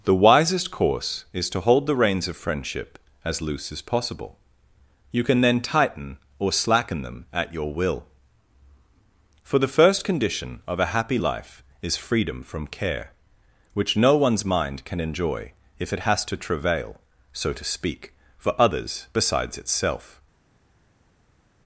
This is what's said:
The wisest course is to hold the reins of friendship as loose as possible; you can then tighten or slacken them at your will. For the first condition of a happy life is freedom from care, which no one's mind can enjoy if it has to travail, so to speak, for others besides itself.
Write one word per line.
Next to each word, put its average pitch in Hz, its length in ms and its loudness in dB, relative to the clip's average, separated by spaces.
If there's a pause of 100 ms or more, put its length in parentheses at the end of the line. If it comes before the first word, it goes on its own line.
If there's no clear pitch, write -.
The 95 120 4
wisest 147 560 6
course - 600 -2
is 90 200 -6
to 98 80 -2
hold 123 280 6
the 143 100 2
reins 98 300 2
of 87 80 -6
friendship - 640 -6 (240)
as 82 200 -4
loose 76 280 -6
as 76 120 -10
possible; - 560 -6 (760)
you 120 120 0
can 127 180 4
then 123 180 4
tighten 71 560 -2 (220)
or 95 160 0
slacken 110 480 0
them 62 320 -12
at 82 180 -4
your 76 220 -6
will. 80 320 -2 (1400)
For - 160 0
the 131 160 0
first 185 280 6
condition 110 640 -4
of 90 140 -4
a - 160 0
happy 117 220 -2
life 71 480 -4 (180)
is 85 140 -4
freedom 78 480 -2
from 78 240 -8
care, 71 420 -6 (640)
which 101 240 -2
no 127 180 6
one's 123 300 2
mind 76 400 -2
can 87 160 -6
enjoy 78 520 -4 (260)
if 87 160 -4
it 90 60 -8
has 104 240 0
to 98 120 -6
travail, 76 640 -4 (320)
so - 200 -4
to - 120 -10
speak, - 480 -6 (240)
for - 220 -2
others 73 560 0
besides 64 420 -2
itself. - 640 -4 (1400)